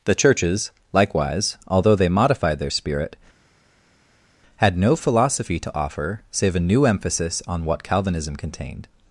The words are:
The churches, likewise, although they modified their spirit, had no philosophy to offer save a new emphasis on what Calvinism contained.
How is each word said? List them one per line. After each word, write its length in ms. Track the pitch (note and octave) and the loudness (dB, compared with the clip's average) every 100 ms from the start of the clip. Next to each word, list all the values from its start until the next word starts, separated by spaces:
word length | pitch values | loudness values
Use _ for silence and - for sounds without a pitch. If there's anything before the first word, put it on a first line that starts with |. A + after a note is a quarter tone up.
The 100 | - | 0
churches, 560 | F#2+ C#3+ B2+ F2 G2 - _ _ | 2 4 4 0 -2 -6 _ _
likewise, 640 | F#2+ G#2 D#2+ C#2+ D#2+ - - - | 2 2 0 -2 -2 -6 -8 0
although 280 | F#2+ G#2+ | 2 4
they 140 | G2+ F2+ | 4 4
modified 480 | F#2+ C3+ C3 E2 D2+ | 2 2 0 -2 -2
their 140 | C#2+ | -4
spirit, 480 | - D#2+ C#2+ D2+ - _ _ _ _ _ _ _ _ _ _ _ _ _ _ | -6 -4 -4 -6 -10 _ _ _ _ _ _ _ _ _ _ _ _ _ _
had 200 | G#2+ F2+ | 2 4
no 180 | G2+ D#3+ | 2 2
philosophy 640 | - A2+ C3+ - - E2+ | 2 2 2 -2 -4 -4
to 160 | - - | -4 -4
offer 460 | D2 - D2+ A2 _ | -4 -4 -6 -8 _
save 240 | - G2 F2 | -2 0 0
a 40 | |
new 260 | F2 A#2+ C#3 | 2 4 4
emphasis 560 | F#2+ - - E2 - - | 2 -2 -4 -4 -6 -6
on 200 | F2 D#2+ | -6 -4
what 180 | E2 | -4
Calvinism 540 | - F#2+ G2 E2+ D2+ D2 | 0 0 0 -2 -4 -8
contained. 500 | D#2 - C2 - - _ _ | -10 -10 -12 -12 -18 _ _